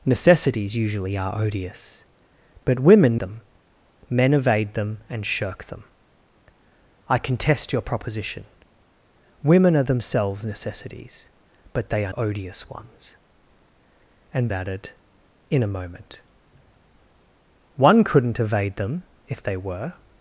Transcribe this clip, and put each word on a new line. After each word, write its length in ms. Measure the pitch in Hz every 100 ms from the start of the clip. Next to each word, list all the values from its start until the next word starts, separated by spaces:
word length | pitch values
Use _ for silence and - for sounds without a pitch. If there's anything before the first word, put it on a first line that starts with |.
"Necessities 680 | - 123 - 170 143 117 101
usually 400 | 113 107 104 95
are 240 | 98 95 101
odious. 640 | 107 104 90 - - - _ _ _ _ _ -
But 140 | - 127
women 420 | 139 214 135 113
them. 240 | 95 110 _ _ _ _ _ _ -
Men 240 | 123 131
evade 400 | 147 127 107 107
them 280 | 110 104 107 -
and 160 | 113 101
shirk 380 | - 98 92
them." 200 | - - - _ _ _ _ _ _ _ _ _ _ _ -
"I 100 | 127
contest 540 | - 123 - 143 -
your 100 | 123
proposition. 640 | - 117 - 107 101 - - _ _ _ _ _ _ _ _ _
Women 340 | 139 180 185 156
are 100 | 131
themselves 600 | 127 - 120 101 101 107
necessities; 800 | 101 110 - - - - - - _ _ _ -
but 160 | - 107
they 160 | 107 98
are 80 | 95
odious 500 | 110 104 92 - -
ones!" 500 | - 113 - - - _ _ _ _ _ _ _ _ _ _ _
And 160 | 135 120
Added, 400 | 95 92 95 - - _ _ _ _ _
in 120 | 143
a 120 | 104
moment, 480 | 95 90 90 - - _ _ _ _ _ _ _ _ _ _ _ _ _ _ _ -
"One 300 | 139 226 -
could 180 | 147
n't 160 | 120 110
evade 380 | 110 107 101 95
them, 260 | 101 170 - _ _
if 140 | -
they 160 | - 95
were!" 380 | 95 90 135 - _ _